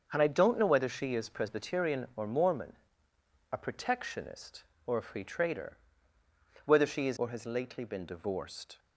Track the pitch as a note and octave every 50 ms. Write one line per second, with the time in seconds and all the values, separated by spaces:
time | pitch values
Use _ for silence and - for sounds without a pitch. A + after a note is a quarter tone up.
0 | _ _ - D3 D3+ D3 C3+ - F3+ A3+ A#3+ - A3 F#3 D3 C3 C3 B2 - -
1 | C#3+ C3 B2 A2+ G#2+ - _ - A2+ G2+ - A2 - - - F3+ F3+ D#3+ C#3+ C3
2 | A#2+ - - - G#2+ G#2 A#2 C#3+ F3 F#3 E3 A#2+ E2+ - - _ _ _ _ _
3 | _ _ _ _ _ _ _ _ _ _ - - - - - - - - B3+ B3
4 | - - - - D2+ - G1+ - - - - - - _ _ _ _ - B2 A2+
5 | G#2+ - - G#2 F#2+ - - - E3+ E3+ D3+ G2+ C#2+ - - _ _ _ _ _
6 | _ _ _ _ _ _ _ _ _ _ _ - _ - D3+ D3 D3 C#3+ - -
7 | C#3 C3+ B2 - A#2+ A#2 B2 A2+ - A#2 A#2 B2 B2+ A#2+ - - B2 G#2 G#2+ F#2+
8 | F2+ - F#2 E2+ - G#2 F#2+ F2 D2+ - - - - - - _ _ _ _